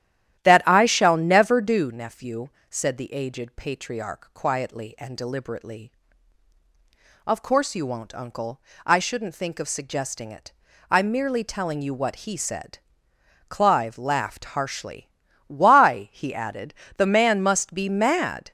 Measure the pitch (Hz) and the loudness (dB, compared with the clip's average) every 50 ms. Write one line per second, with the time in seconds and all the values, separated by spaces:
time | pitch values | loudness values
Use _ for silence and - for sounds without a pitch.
0 | _ _ _ _ _ _ _ _ _ 185 180 175 - 165 180 196 233 226 - - | _ _ _ _ _ _ _ _ _ 8 8 8 8 6 6 6 6 4 2 4
1 | 208 175 165 160 160 170 185 202 220 - 240 247 208 202 226 208 156 123 113 120 | 4 4 4 4 2 6 6 6 6 6 2 0 2 0 0 0 0 -2 -4 -10
2 | 117 113 - _ 131 120 113 113 123 143 _ _ _ _ - - - 143 131 131 | -12 -14 -14 _ -12 -8 -8 -8 -10 -12 _ _ _ _ -10 -4 -4 -4 -4 -4
3 | 127 - - 139 135 131 123 123 120 120 _ - - 151 131 _ - - 127 113 | -10 -8 -6 -6 -6 -6 -6 -8 -10 -10 _ -10 -8 -8 -8 _ -8 -8 -8 -6
4 | 107 101 82 _ - _ _ - - 151 131 131 127 - - 113 110 107 - - | -6 -8 -10 _ -14 _ _ -4 -2 -2 0 0 -4 -6 -8 -12 -14 -14 -14 -16
5 | - 123 127 - 123 123 131 135 127 - 117 - - 117 113 110 110 117 _ _ | -14 -14 -10 -8 -8 -6 -6 -8 -6 -8 -10 -10 -10 -12 -14 -14 -16 -20 _ _
6 | _ _ _ _ _ _ _ _ _ _ _ _ _ _ _ _ _ _ _ _ | _ _ _ _ _ _ _ _ _ _ _ _ _ _ _ _ _ _ _ _
7 | _ _ _ _ _ - 220 - - - 254 247 185 - - 196 147 127 123 117 | _ _ _ _ _ -4 -4 -4 -2 0 0 0 0 0 -6 -6 -6 -6 -6 -8
8 | 110 - - 123 127 120 - - 113 117 123 _ _ _ - - - - 170 185 | -10 -12 -12 -12 -12 -12 -8 -8 -8 -8 -8 _ _ _ -20 -10 0 2 2 2
9 | 180 - 247 240 220 185 156 - 185 170 160 - 151 - - - 143 135 - 143 | 2 -2 -6 -6 -6 -8 -8 -8 -8 -8 -6 -8 -8 -8 -8 -10 -8 -6 -6 -6
10 | 135 - - - 120 110 107 - _ - _ _ _ _ _ _ _ _ 185 185 | -6 -6 -8 -12 -12 -14 -14 -18 _ -20 _ _ _ _ _ _ _ _ 2 2
11 | 196 208 226 262 277 277 254 240 214 - - 202 185 165 151 147 143 139 135 127 | 2 2 -2 -2 -2 -2 -2 -4 -4 -6 -6 -6 -4 -4 -4 -4 -4 -4 -4 -2
12 | 135 120 - - - 214 202 - - - 107 82 - - - - _ _ _ _ | -4 -4 -4 -8 -10 -10 -8 -6 -6 -6 -8 -8 -12 -16 -20 -20 _ _ _ _
13 | _ _ _ _ _ _ _ _ _ _ - - 208 202 180 135 113 113 113 - | _ _ _ _ _ _ _ _ _ _ -2 2 4 4 4 4 0 -4 -10 -8
14 | 123 139 143 139 110 98 - - - - - 143 139 135 - - - 101 65 - | -4 -2 -2 -2 -2 -4 -10 -14 -18 -8 -4 -4 -4 -4 -6 -12 -12 -12 -14 -14
15 | _ _ _ _ _ _ _ _ _ _ 147 135 170 214 262 285 247 160 123 101 | _ _ _ _ _ _ _ _ _ _ -2 4 6 8 8 8 8 6 2 -2
16 | 101 _ _ - - 135 - 113 113 104 - 101 104 151 - - - - - - | -12 _ _ -10 -8 -8 -6 -6 -8 -8 -8 -10 -14 -14 -16 -20 -20 -20 -2 0
17 | 202 196 202 220 233 233 214 196 190 196 196 185 - _ 170 185 196 196 196 202 | 0 4 4 4 4 4 2 2 2 2 0 0 -2 _ -6 -6 -4 -2 0 0
18 | 214 254 320 359 269 123 76 58 - - | 2 2 2 0 -2 -4 -6 -10 -14 -16